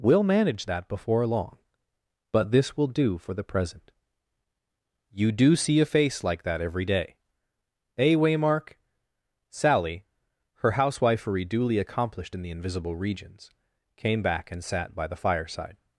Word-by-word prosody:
We'll 205 - +6
manage 195 - +2
that 90 0 -5
before 115 +4 0
long, 115 -1 -3 0.7
but 95 - +2
this 130 +4 +3
will 150 -1 +1
do 120 - 0
for 95 +2 -9
the 105 - -5
present. 95 -4 -5 1.2
You 105 +3 +1
do 130 +9 +6
see 155 -2 +3
a 155 - +6
face 150 -4 +2
like 85 -2 -2
that 85 -3 -3
every 85 +2 -4
day; 95 -3 -1 0.8
eh, 160 +2 +6
Waymark?" 155 -1 +2 0.7
Sally, 85 +4 +1 0.5
her - - +2
housewifery 115 -8 +1
duly 115 +3 0
accomplished 100 -2 -4
in 90 - -8
the 90 - -9
invisible 85 0 -6
regions, 100 +1 -8 0.5
came 110 -1 0
back 85 -3 -2
and 85 0 -9
sat - - -5
by - - -4
the - - -9
fireside. - - -3
105 Hz, 145 wpm, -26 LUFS, 90-135 Hz, 1.2 s, We'll